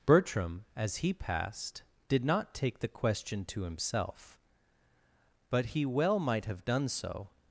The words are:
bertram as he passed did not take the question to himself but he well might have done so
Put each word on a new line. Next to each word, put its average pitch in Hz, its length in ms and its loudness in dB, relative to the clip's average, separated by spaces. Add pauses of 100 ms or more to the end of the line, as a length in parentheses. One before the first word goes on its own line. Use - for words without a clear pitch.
bertram 98 600 4 (100)
as 110 220 -2
he 185 160 0
passed - 720 -6 (240)
did 131 160 2
not 165 300 0
take - 260 -4
the 117 80 -2
question 104 580 -2
to - 180 -6
himself - 760 -6 (1120)
but 123 180 2
he 151 180 0
well 156 340 2
might 120 260 0
have 90 200 -6
done 131 220 0
so - 440 -6 (200)